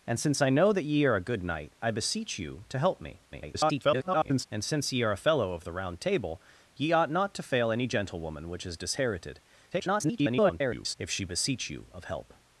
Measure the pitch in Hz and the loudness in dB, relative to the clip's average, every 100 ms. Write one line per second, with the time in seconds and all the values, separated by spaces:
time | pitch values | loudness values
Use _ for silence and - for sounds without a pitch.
0 | - 120 156 139 135 135 196 196 147 147 | -2 0 2 4 6 6 6 4 2 4
1 | 139 104 87 117 90 80 76 _ 113 110 | 4 4 0 -2 -2 -4 -8 _ -2 0
2 | - 220 220 - 78 71 104 131 175 - | -2 -4 -6 -6 -8 -10 -8 0 0 0
3 | 76 - _ - 76 - 156 143 - 131 | -10 -14 _ -12 -8 0 0 2 2 2
4 | 180 180 - 135 - 107 - 151 135 127 | 2 0 2 0 -2 -6 -2 -2 0 0
5 | 113 101 151 156 95 87 87 87 95 87 | 0 2 2 2 0 -2 -6 -6 -6 -4
6 | 185 190 90 82 - - _ - 151 165 | -2 -2 -2 -8 -14 -20 _ -4 2 2
7 | 151 170 196 - - 127 113 113 127 117 | 2 0 -2 -4 0 2 2 2 0 0
8 | 98 87 80 76 82 90 95 82 87 - | -2 -4 -6 -8 -8 -8 -8 -8 -6 0
9 | 127 92 73 - _ - _ 180 175 208 | 0 -2 -8 -14 _ -20 _ -4 0 0
10 | 156 240 143 123 202 85 131 67 - - | 0 0 0 4 4 4 -2 -2 -6 -6
11 | 98 - 92 87 - 123 - 65 52 90 | -4 -4 -2 -2 -2 -2 -6 -10 -12 -16
12 | - 73 - - _ _ | -10 -10 -10 -20 _ _